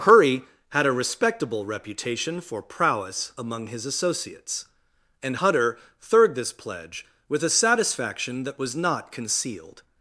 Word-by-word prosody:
Hurry 140 - +8 0.3
had 145 -2 +3
a - - +5
respectable 125 - -1
reputation 115 - -5
for 175 - -9
prowess - - -1
among 115 -2 -8
his 120 +1 -9
associates, 155 +5 -3 0.5
and 130 -1 -3
Hutter 125 -7 +2 0.2
third 225 0 +6
this 125 -3 -3
pledge - - -11 0.2
with 150 +2 -1
a 165 - +2
satisfaction 135 - +2
that 140 +1 -8
was 130 -1 -4
not 170 -1 -2
concealed. 115 -4 -3
135 Hz, 130 wpm, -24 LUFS, 120-175 Hz, 0.5 s, Hurry